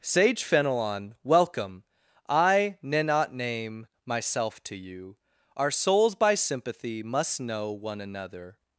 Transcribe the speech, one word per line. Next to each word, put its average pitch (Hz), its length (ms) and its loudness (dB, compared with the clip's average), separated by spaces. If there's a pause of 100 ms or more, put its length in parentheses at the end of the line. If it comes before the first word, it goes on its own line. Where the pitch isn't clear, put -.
Sage 220 400 2
Fenelon, 113 680 0 (100)
welcome! 127 600 2 (440)
I 190 540 2
ne 147 220 0
not 151 320 0
name 113 500 -6 (180)
myself 117 600 -2
to - 120 -10
you. 92 420 -12 (400)
Our 143 140 0
souls 202 440 4
by 214 200 4
sympathy 117 680 -4
must 131 380 -2
know 107 320 -4
one 104 260 -8
another. 95 600 -10 (200)